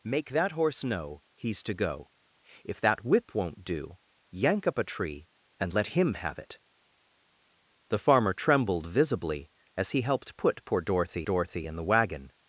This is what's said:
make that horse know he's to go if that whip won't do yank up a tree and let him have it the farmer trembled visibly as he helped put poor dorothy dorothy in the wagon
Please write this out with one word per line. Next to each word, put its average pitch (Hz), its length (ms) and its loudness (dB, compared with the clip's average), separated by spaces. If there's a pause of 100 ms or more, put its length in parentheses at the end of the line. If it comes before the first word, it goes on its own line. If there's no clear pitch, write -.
make 135 280 -4
that 165 220 0
horse 156 300 0
know 82 400 -4 (120)
he's - 280 -4
to 110 100 -4
go 80 360 -2 (560)
if - 160 -6
that 107 240 2
whip 180 300 2
won't 92 280 -2
do 80 340 -6 (340)
yank 147 340 0
up 170 120 0
a 113 60 0
tree 78 440 -6 (320)
and 90 140 -2
let 104 140 2
him 165 280 2
have 78 240 -6
it - 200 -14 (1300)
the 107 100 0
farmer 120 340 4
trembled 98 540 2
visibly 85 640 0 (260)
as 95 140 -2
he 139 100 2
helped 127 360 -4
put - 280 0
poor 95 160 0
dorothy 87 460 0
dorothy 87 460 -2
in 80 100 -6
the 82 80 -6
wagon 82 480 2 (160)